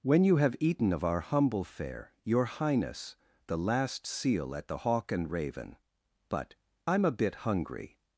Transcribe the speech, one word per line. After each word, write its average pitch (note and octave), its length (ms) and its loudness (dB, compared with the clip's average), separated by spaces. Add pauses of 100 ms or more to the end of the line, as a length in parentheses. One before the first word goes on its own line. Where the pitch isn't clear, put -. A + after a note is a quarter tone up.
"When D3+ 200 6
you F#3+ 140 6
have C#3+ 220 4
eaten - 340 2
of D#2 100 0
our E2+ 160 2
humble A2+ 440 0
fare, B1+ 500 -10 (100)
your A#2+ 220 2
highness, A#2 680 -4 (320)
the E2 100 -2
last A#2+ 500 -2
seal D#2 480 -2
at D2 120 -10
the D2 120 -6
Hawk A#2 340 -2
and F2 180 -2
Raven." C#2+ 480 -6 (520)
"But - 260 -6 (320)
I'm G3 180 2
a D#3+ 60 4
bit G#2+ 240 0 (120)
hungry." F2+ 520 -4 (180)